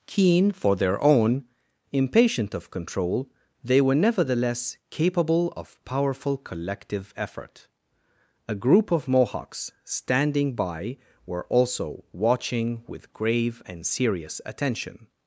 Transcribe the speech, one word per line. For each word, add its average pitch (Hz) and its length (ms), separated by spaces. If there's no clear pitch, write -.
Keen 185 460
for 101 240
their 95 260
own, 135 440
impatient 135 600
of - 180
control, 92 580
they 123 160
were 135 160
nevertheless 131 800
capable 170 680
of - 300
powerful 139 520
collective 98 800
effort. - 520
A 110 80
group 139 360
of 160 160
Mohawks 127 640
standing 143 720
by 92 420
were 87 200
also 110 680
watching 117 760
with - 260
grave 117 520
and 85 200
serious 95 600
attention. - 640